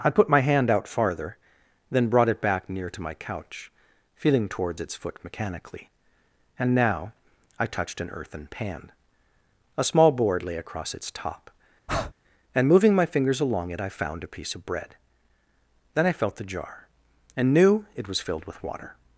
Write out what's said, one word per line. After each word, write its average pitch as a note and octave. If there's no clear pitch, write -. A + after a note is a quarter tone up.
I D3+
put G3
my D3
hand C3+
out G2+
farther, F#2
then B2
brought A#2
it G#2+
back G2
near F#2+
to F2
my D#2+
couch, -
feeling B2+
towards F2
its E2
foot -
mechanically, -
and B2
now G#2+
I A2+
touched -
an E2+
earthen D2+
pan. F#2+
A C#3
small D#3+
board G2+
lay F2
across -
its -
top, -
and C3
moving F#3+
my F3+
fingers C3+
along G2+
it E2+
I G2
found E2
a E2
piece -
of F2
bread. -
Then D#3+
I F3+
felt G#2
the -
jar, -
and C3
knew G3
it G#2
was F#2+
filled D#2+
with -
water. -